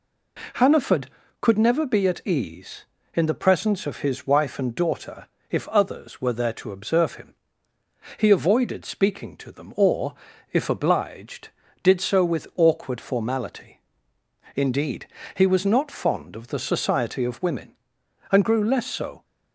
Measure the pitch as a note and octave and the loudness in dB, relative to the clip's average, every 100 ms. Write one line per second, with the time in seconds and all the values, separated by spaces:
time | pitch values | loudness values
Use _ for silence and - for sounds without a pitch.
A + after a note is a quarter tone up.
0 | _ _ _ - - - C4 D4+ - D#3 | _ _ _ -18 -14 2 4 4 2 -2
1 | C3 _ _ _ - G#3 A3+ B3+ C#4+ G#3 | -2 _ _ _ 2 4 2 2 0 2
2 | F#3 F3 - D#3 F2 E2 F#2 - _ _ | 2 -2 -2 -2 -2 -10 -16 -18 _ _
3 | _ - D#3+ - - F#3 G#3+ G3+ D3 - | _ -2 0 2 2 2 0 -2 -4 -4
4 | D3 B2 - C#3+ C3+ - B2+ A#2 E3+ - | -4 -4 2 2 2 -2 -4 0 -2 -2
5 | - - - _ _ E3+ - G#3+ G3 D#2 | -8 -14 -18 _ _ -4 0 0 0 -4
6 | - - B2+ A2+ A#2+ A2 B2 G2 - D#3+ | -14 -4 -4 -2 -4 -4 -10 -10 -2 0
7 | E3 - - _ _ _ _ _ _ _ | 0 -4 -18 _ _ _ _ _ _ _
8 | - - G#3+ F3+ C#3+ A#3 G#3 G2 - - | -20 0 4 6 6 2 0 -4 -10 0
9 | G3+ G3 G2 - - F#2 F2 C3 G3 E2+ | 0 0 -14 -12 -16 -16 -12 2 2 2
10 | B2+ - - - _ D#3+ - G#2+ D3+ E3 | -4 -8 -20 -20 _ -4 -2 -2 0 0
11 | D#2 E2+ G#2 - - _ _ _ F3+ F#3 | -2 -12 -16 -18 -20 _ _ _ 2 2
12 | - G3 F3 E3 - - E3 - - B2 | 2 2 2 0 -4 4 4 4 -6 -8
13 | - B2 A2 C3 G#2 - - - _ _ | -4 -4 -2 -4 -4 -10 -20 -20 _ _
14 | _ _ _ _ - - C#3 B2+ D3+ F#2 | _ _ _ _ -10 -2 -2 -2 -4 -6
15 | - - - - F#3+ F3+ G3 A#3 D4+ - | -12 -18 -18 2 4 4 2 2 0 -4
16 | E3+ G2 D#2 G2+ A#2 C#3 - D#3+ - D#3 | -2 -2 -6 -14 -8 -8 -2 -2 0 0
17 | A#2 - B2 A#2+ F3+ C3+ - _ _ _ | 0 -2 -4 -2 -4 -4 -10 _ _ _
18 | _ _ _ G3 G3 A3+ G#3 B3+ - - | _ _ _ 2 4 0 2 -2 -4 -8
19 | E2+ C#2+ _ _ _ | -8 -10 _ _ _